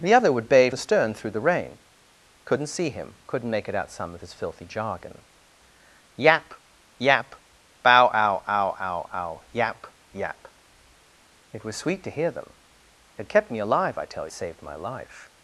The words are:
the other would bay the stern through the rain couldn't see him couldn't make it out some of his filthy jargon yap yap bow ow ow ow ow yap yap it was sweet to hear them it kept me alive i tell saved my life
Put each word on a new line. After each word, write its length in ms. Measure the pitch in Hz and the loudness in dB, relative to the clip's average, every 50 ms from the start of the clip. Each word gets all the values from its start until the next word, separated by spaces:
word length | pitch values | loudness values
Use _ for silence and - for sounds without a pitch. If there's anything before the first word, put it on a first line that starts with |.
the 140 | 165 185 220 | 4 6 4
other 160 | 254 233 175 131 | 6 6 4 2
would 160 | 120 110 113 | 2 2 6
bay 220 | 139 131 127 123 | 6 6 6 6
the 60 | - | 2
stern 360 | - - - 214 196 131 110 107 | -4 -2 0 2 2 2 0 -2
through 180 | - - 110 | -6 -8 -6
the 80 | 95 110 | -6 -2
rain 380 | 113 160 180 143 85 64 - - _ _ _ _ _ _ _ _ _ _ _ _ _ | 0 0 0 0 -4 -8 -14 -20 _ _ _ _ _ _ _ _ _ _ _ _ _
couldn't 240 | - 127 127 147 | 0 0 0 0
see 220 | 147 - - 175 147 | -6 -4 -4 -4 -4
him 240 | - 95 76 - - _ _ | -4 -8 -12 -14 -16 _ _
couldn't 240 | - - 131 117 117 | -8 -6 -6 -4 -2
make 180 | 113 104 - - | -4 -4 -4 -4
it 60 | 98 | -4
out 160 | 98 82 - | -6 -6 -6
some 240 | - - 95 85 87 | -8 -10 -10 -10 -10
of 60 | 87 | -14
his 120 | 90 87 - | -16 -18 -12
filthy 320 | - - 85 - - 90 | -8 -8 -10 -8 -12 -18
jargon 560 | 90 - 110 110 110 95 87 - - - - - _ _ _ _ _ _ _ _ _ _ _ _ _ _ _ _ _ _ | -10 -8 -6 -6 -6 -8 -10 -12 -18 -20 -20 -20 _ _ _ _ _ _ _ _ _ _ _ _ _ _ _ _ _ _
yap 400 | - 127 156 160 151 - - - - _ _ _ _ _ _ _ | 2 4 4 4 4 0 -10 -20 -20 _ _ _ _ _ _ _
yap 380 | _ 120 139 139 117 120 - - - _ _ _ _ _ _ _ _ - | _ 4 4 4 4 2 -6 -18 -20 _ _ _ _ _ _ _ _ 6
bow 240 | 123 123 123 123 120 - | 8 8 8 8 6 4
ow 280 | 110 107 104 98 - - | 2 2 2 0 -2 -2
ow 280 | - 104 104 98 95 85 - | -2 0 0 0 0 -2 -4
ow 300 | 98 92 87 85 - - - | -6 -6 -6 -6 -8 -8 -8
ow 280 | 92 87 85 80 80 - - | -8 -8 -8 -10 -14 -16 -10
yap 340 | - 117 117 110 - - - - _ _ _ _ | -4 -2 -2 -2 -4 -10 -18 -20 _ _ _ _
yap 360 | - 101 95 80 - _ - - _ _ _ _ _ _ _ _ _ _ _ _ _ _ _ _ _ _ _ _ - | -10 -8 -8 -8 -8 _ -18 -20 _ _ _ _ _ _ _ _ _ _ _ _ _ _ _ _ _ _ _ _ -18
it 100 | 107 - | -12 -12
was 120 | 110 104 | -10 -12
sweet 280 | - - 151 185 185 - | -6 -6 -6 -6 -6 -8
to 60 | 107 | -10
hear 220 | - 139 160 170 | -6 -4 -4 -4
them 180 | 127 - - - - _ _ _ _ _ _ _ _ _ _ _ _ - | -4 -8 -14 -14 -20 _ _ _ _ _ _ _ _ _ _ _ _ -14
it 100 | 107 - | -14 0
kept 220 | - 208 214 - | 0 0 0 2
me 80 | 123 110 | -6 -4
alive 380 | 101 104 127 165 190 160 - | 0 0 0 0 0 -2 -4
i 80 | - 71 | -6 -10
tell 220 | - - - 76 80 | -8 -8 -10 -10 -10
saved 300 | - - 98 87 80 - | -10 -10 -10 -10 -10 -14
my 160 | - 73 73 | -16 -16 -14
life 540 | 76 87 113 131 107 - - - - - - _ _ | -12 -10 -10 -10 -12 -14 -16 -20 -20 -20 -20 _ _